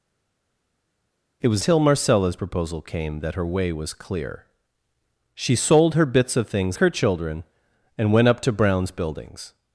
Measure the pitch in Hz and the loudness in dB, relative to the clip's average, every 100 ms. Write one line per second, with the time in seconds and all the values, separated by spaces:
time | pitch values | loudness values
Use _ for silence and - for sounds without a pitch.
0 | _ _ _ _ _ _ _ _ _ _ | _ _ _ _ _ _ _ _ _ _
1 | _ _ _ _ 123 107 135 160 151 143 | _ _ _ _ 0 0 2 4 4 2
2 | - 107 92 85 92 90 82 82 - 87 | 2 2 2 -2 -6 -4 -4 -8 -8 -6
3 | 78 76 80 95 87 92 90 78 78 - | -6 -6 -6 -4 -4 -2 -2 -4 -8 -12
4 | - 90 62 50 _ _ _ _ _ _ | -8 -6 -6 -12 _ _ _ _ _ _
5 | _ _ _ - - 120 - 160 165 156 | _ _ _ -10 -2 -2 4 4 4 2
6 | 147 127 123 131 107 101 92 90 185 - | 2 2 2 -2 -2 -2 -2 0 0 2
7 | 113 87 80 80 - _ _ _ _ - | 0 0 -4 -8 -12 _ _ _ _ -4
8 | 107 110 120 117 - 107 104 92 92 - | 2 4 4 2 -2 0 2 2 -2 -4
9 | 82 73 57 - - _ _ | -6 -6 -14 -18 -20 _ _